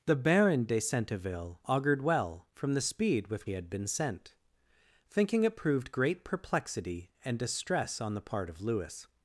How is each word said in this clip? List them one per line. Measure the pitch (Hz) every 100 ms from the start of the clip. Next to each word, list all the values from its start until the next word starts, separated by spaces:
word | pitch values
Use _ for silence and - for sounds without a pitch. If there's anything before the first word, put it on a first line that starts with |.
| -
The |
Baron | 147 139 185 208 143
de | 113 113
Centeville | - 127 110 104 95 87 85 87 -
augured | 135 139 139
well | 143 160 90 85 _
from | - 139
the | 139
speed | - - 220 120 98
with | 107
he | -
had | 95 85
been | 98 101
sent, | - 151 90 - _ _ _ _ _ _ _ _
thinking | - 208 226
it | 220
proved | 220 160 139 127
great | - 131 185
perplexity | - - - 165 - - 90 87 92 _
and | 131 117
distress | 123 - - 180 107 -
on | 110
the | 104
part | - 107 87
of | 80
Louis. | 107 113 80 - - _